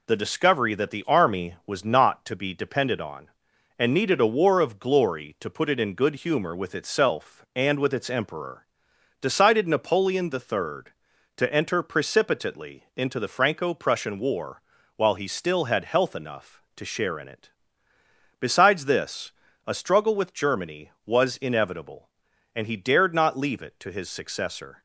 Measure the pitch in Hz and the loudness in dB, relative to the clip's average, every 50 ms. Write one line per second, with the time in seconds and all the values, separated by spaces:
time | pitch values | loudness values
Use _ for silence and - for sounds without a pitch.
0 | _ - 113 101 104 - - - - 180 190 143 120 110 107 92 104 92 107 104 | _ 0 0 0 0 -6 -4 4 4 4 6 6 2 -2 0 -2 -4 -4 -4 -10
1 | - - 143 170 175 135 101 92 87 85 85 - _ - 101 90 92 110 117 131 | 0 4 4 6 6 4 2 -2 -4 -8 -10 -14 _ -8 -8 -6 -2 2 4 6
2 | 127 107 - _ _ - 117 92 101 95 90 - 104 - - 143 139 127 104 82 | 6 4 4 _ _ -12 -10 -8 -8 -8 -8 -8 -10 -4 -2 -2 0 0 -2 -4
3 | 82 73 71 69 73 _ _ _ _ _ _ _ _ _ _ - 123 120 131 180 | -6 -10 -10 -14 -18 _ _ _ _ _ _ _ _ _ _ -2 0 2 2 2
4 | 226 190 175 135 120 110 113 135 180 196 190 185 160 131 110 98 - 123 143 143 | 2 2 2 2 2 2 2 4 4 4 4 4 2 0 -2 -8 -2 2 4 4
5 | 120 95 82 78 76 73 - _ - 110 _ - 156 156 143 120 110 101 92 92 | 4 4 0 -6 -12 -16 -18 _ -14 -12 _ -4 -2 -2 0 -2 -2 -4 0 0
6 | 127 156 147 135 - 170 160 123 95 82 85 90 98 - - 90 - - - - | 0 0 0 -2 -4 -2 -2 -2 -2 -4 -6 -6 -6 -6 -6 -10 -10 -6 2 2
7 | 139 127 80 78 - - _ _ - _ _ 127 131 147 147 143 143 135 135 120 | 2 2 2 -2 -10 -16 _ _ -20 _ _ -2 0 0 2 0 0 0 0 -2
8 | - - 123 123 104 - 82 78 71 65 64 - _ _ _ _ _ _ _ _ | -4 -2 -4 -4 -4 -4 -8 -12 -12 -12 -14 -18 _ _ _ _ _ _ _ _
9 | _ _ _ _ - 135 - - 196 214 226 220 196 170 156 135 - - 170 185 | _ _ _ _ -4 -4 2 4 4 6 6 4 2 0 -2 -2 0 0 0 2
10 | 190 190 185 185 180 165 135 127 - - 113 101 87 78 73 67 - - _ _ | 2 0 0 -2 -2 -2 -4 -8 -6 -4 -4 -2 -2 -4 -8 -12 -14 -20 _ _
11 | _ _ _ _ _ _ _ - 127 117 147 147 165 - 180 175 165 - - 160 | _ _ _ _ _ _ _ 0 0 4 4 2 2 2 -2 -2 -2 0 0 0
12 | 143 - - 220 214 - 151 - - 98 - 78 78 73 69 67 _ _ _ - | 0 4 2 2 2 2 -2 -4 -4 -8 -8 -8 -14 -14 -14 -18 _ _ _ -6
13 | 127 131 - 123 104 95 - - 127 147 160 - 180 175 165 _ - 143 123 - | -6 -4 -4 -4 -6 -6 0 0 0 0 0 -2 -6 -6 -6 _ 0 -2 0 0
14 | - 110 101 95 110 139 113 87 78 65 65 - _ _ _ _ _ _ _ - | -2 -8 -6 -4 -4 -4 -4 -4 -6 -10 -14 -18 _ _ _ _ _ _ _ 2
15 | 110 107 98 95 101 92 - - - 175 185 180 151 117 117 98 - - - 170 | 2 2 2 0 -6 -10 -10 -6 -4 -2 -2 -2 0 0 0 -2 -2 0 0 0
16 | 190 - - 87 76 76 73 67 - - - _ _ _ _ - 104 - - - | 0 0 -4 -12 -12 -12 -14 -16 -18 -20 -20 _ _ _ _ -14 -12 -10 -6 -4
17 | 107 92 82 76 67 67 67 _ _ _ _ _ _ _ _ _ _ _ _ _ | -4 -4 -4 -6 -12 -16 -18 _ _ _ _ _ _ _ _ _ _ _ _ _
18 | _ _ _ _ _ _ _ _ 131 120 - 175 180 202 202 170 139 135 135 98 | _ _ _ _ _ _ _ _ -4 0 4 6 6 6 6 4 2 2 2 2
19 | 76 - - - - - _ _ _ _ _ _ _ 110 101 - - - 180 208 | 2 -2 -8 -14 -14 -16 _ _ _ _ _ _ _ -8 -8 -6 0 4 4 4
20 | 208 220 220 196 190 185 _ - 143 147 131 101 90 80 76 76 76 _ _ _ | 4 2 0 0 -2 -4 _ -2 0 0 0 -2 -4 -8 -12 -16 -18 _ _ _
21 | _ 104 113 123 131 127 123 - 139 127 123 110 107 90 90 82 78 76 71 - | _ 0 2 2 2 2 -2 -6 -4 0 2 2 0 0 -2 -10 -10 -14 -18 -20
22 | _ _ _ _ _ _ _ _ _ _ _ 117 110 110 113 98 90 127 135 170 | _ _ _ _ _ _ _ _ _ _ _ -8 -4 -4 -6 -6 0 2 4 4
23 | 190 185 165 165 156 156 - 131 139 147 117 - 80 67 _ _ - 98 90 101 | 4 4 2 2 2 2 0 -2 -4 -4 -4 -6 -10 -16 _ _ -14 -8 -8 -8
24 | 90 - - - 76 - - - 98 87 - - 71 67 65 _ | -8 -8 -10 -12 -12 -10 -6 -6 -6 -6 -6 -10 -14 -16 -16 _